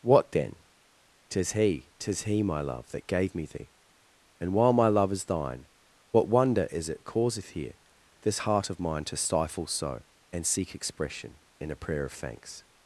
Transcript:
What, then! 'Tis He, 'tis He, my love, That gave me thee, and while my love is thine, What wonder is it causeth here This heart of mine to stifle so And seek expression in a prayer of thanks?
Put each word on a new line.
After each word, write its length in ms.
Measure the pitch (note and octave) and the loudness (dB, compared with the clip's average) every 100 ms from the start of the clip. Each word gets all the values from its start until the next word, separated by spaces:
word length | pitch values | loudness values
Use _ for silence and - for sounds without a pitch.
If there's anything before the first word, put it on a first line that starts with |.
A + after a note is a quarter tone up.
What, 280 | A#2 C3 - | 8 6 6
then! 240 | D#2+ B1 - _ _ _ _ _ _ _ | -2 -2 -8 _ _ _ _ _ _ _
'Tis 220 | G2+ F2+ | -4 -2
He, 380 | A2 G#2+ D2 - _ | 2 2 0 -6 _
'tis 240 | - F#2+ | -6 -4
He, 200 | A2 G#2 | 0 0
my 200 | G2+ D2+ | 0 -2
love, 320 | C#2+ B1 - | -4 -6 -8
That 160 | - - | -12 -2
gave 260 | F2+ F#2+ | 0 0
me 120 | E2+ D2+ | -2 -8
thee, 240 | - - _ _ _ _ _ _ _ | -10 -14 _ _ _ _ _ _ _
and 160 | F2 | -2
while 180 | G2 A#2+ | 4 6
my 140 | A#2+ A2+ | 6 6
love 240 | G#2 G2 | 6 2
is 140 | F#2+ | 0
thine, 420 | - E2+ C2+ B1 C2+ _ _ _ _ | -2 -2 -2 -8 -14 _ _ _ _
What 160 | A2+ G2 | 2 6
wonder 400 | A#2+ C3 G#2+ F2 | 4 4 2 0
is 180 | E2 D#2+ | -4 -6
it 140 | D2+ | -8
causeth 480 | - A2+ A#2+ A2 - | -4 -2 0 -2 -10
here 220 | F2 C2 - _ _ _ _ | -10 -10 -12 _ _ _ _
This 180 | G#2+ - | -4 -2
heart 240 | - G#2 - | 0 0 0
of 100 | F2+ | -4
mine 260 | E2+ D#2 | -4 -4
to 120 | D2+ D2 | -4 -4
stifle 500 | - D#2+ D#2+ - D#2+ | 0 0 0 -4 -6
so 360 | - D2 B1+ - _ _ | -4 -6 -8 -14 _ _
And 120 | F2 E2 | -6 -2
seek 280 | - F2+ | -2 -4
expression 640 | - - - D2 - G#1+ - _ _ | -8 -10 -6 -6 -6 -14 -18 _ _
in 120 | D#2 | -10
a 60 | D2 | -8
prayer 280 | - D2+ | -4 -4
of 80 | C#2 | -4
thanks? 540 | - C#2 A1 - - _ _ | -8 -10 -12 -16 -20 _ _